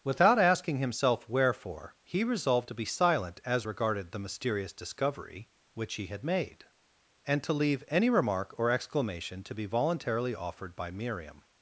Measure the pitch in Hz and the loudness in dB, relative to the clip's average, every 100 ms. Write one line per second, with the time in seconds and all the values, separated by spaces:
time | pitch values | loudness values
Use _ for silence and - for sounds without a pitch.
0 | 135 135 185 233 180 180 - 135 131 113 | -2 6 8 8 6 4 0 0 -2 2
1 | 131 113 - 123 131 120 95 78 - _ | 4 2 0 2 2 2 -8 -10 -12 _
2 | _ 180 226 226 139 123 120 110 113 - | _ -2 -2 0 2 2 0 -8 -6 2
3 | 175 156 90 87 123 123 107 101 113 101 | 2 2 -2 -8 -2 -2 -2 -2 0 0
4 | 87 107 98 - 127 104 95 - - - | -4 -8 -8 -4 -2 -2 -4 -10 -12 -2
5 | 143 131 - 90 110 _ _ - 110 - | -2 -2 -14 -14 -16 _ _ -8 -6 -6
6 | 92 101 143 185 104 - - _ _ _ | -8 -6 -4 -4 -4 -10 -20 _ _ _
7 | _ _ - 143 - 151 147 139 - 160 | _ _ -2 -2 0 2 2 0 0 2
8 | 240 233 120 95 98 - 117 123 - 151 | 4 4 2 0 -2 -2 0 0 0 -2
9 | 117 85 - 92 - 107 104 117 147 170 | -2 -4 -8 -10 -10 -8 -2 0 0 -2
10 | - 113 123 101 87 - 92 87 87 95 | -2 -2 -2 -4 -8 -8 -12 -8 -8 -6
11 | 120 98 76 73 _ _ | -6 -6 -10 -18 _ _